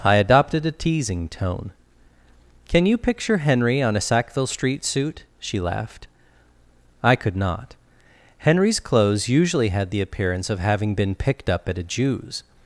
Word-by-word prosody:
I 100 +1 +6
adopted 135 +10 +4
a 160 - 0
teasing 140 - -3
tone. 90 +3 -6 1.0
"Can 170 +1 +4
you 225 +5 +4
picture 240 -2 0
Henry 130 -5 +2
on 110 -5 +1
a 105 - 0
Sackville 115 +5 0
Street 135 +5 -3
suit?" 145 +2 -2 0.2
she 105 - -5
laughed. 95 +5 -6 1.0
I - - +7
could - - -4
not. 95 -3 -4 0.6
Henry's 190 +8 +4
clothes 105 -2 +2
usually 155 -4 +3
had 95 0 -3
the 105 - -2
appearance 95 -1 -3
of 110 -3 -3
having 105 +2 0
been 100 -2 -1
picked 135 +5 -3
up 90 0 -2
at 90 - -4
a 90 - -5
Jew's. 120 +8 -3
110 Hz, 155 wpm, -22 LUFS, 95-145 Hz, 1.0 s, I